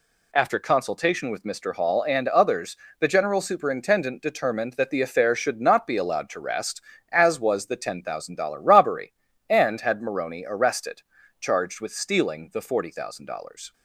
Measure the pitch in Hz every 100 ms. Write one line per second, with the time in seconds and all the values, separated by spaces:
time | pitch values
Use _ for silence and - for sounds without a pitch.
0 | _ _ _ 143 127 113 - 139 120 101
1 | 170 180 131 101 104 92 98 90 85 101
2 | 117 135 120 156 190 92 87 - - _
3 | 151 190 202 196 185 185 143 127 151 208
4 | 131 127 151 - 131 110 117 - 131 135
5 | 131 - 117 117 - 113 135 220 - 110
6 | 90 78 71 87 67 60 - - - -
7 | _ 170 170 151 110 101 - 123 - 92
8 | 87 80 - 85 78 73 95 202 135 87
9 | 50 _ _ _ _ 214 120 113 123 107
10 | 113 98 82 85 - 101 120 - - -
11 | _ _ _ _ - 92 90 - 110 -
12 | - 202 104 78 85 110 - 120 85 78
13 | 55 - 69 50 50 - - _